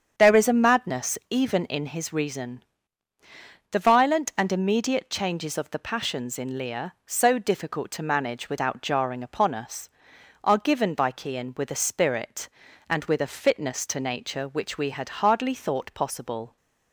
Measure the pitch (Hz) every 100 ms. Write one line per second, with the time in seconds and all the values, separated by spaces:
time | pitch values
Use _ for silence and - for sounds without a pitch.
0 | _ - 214 214 214 240 233 247 - 127
1 | - - _ 254 262 185 - 143 151 165
2 | 160 160 147 135 123 123 _ _ _ _
3 | _ _ - - - - _ 202 226 233
4 | 269 320 269 - 190 185 190 226 233 262
5 | - - 196 170 156 160 - 156 - 202
6 | - 139 123 127 127 131 127 117 165 _
7 | - - 240 254 208 180 160 156 - -
8 | 156 143 131 120 - 143 131 127 - 139
9 | 127 123 123 - 202 110 117 - - _
10 | _ - - _ - 208 294 277 202 156
11 | 131 - 147 127 127 127 139 139 - -
12 | 160 120 - - - _ - - _ 165
13 | - 151 139 - 285 - 135 - - 135
14 | 131 123 - 139 139 147 139 - 143 135
15 | 131 - 208 226 254 254 - 131 - -
16 | 139 - 135 117 117 _ _ _ _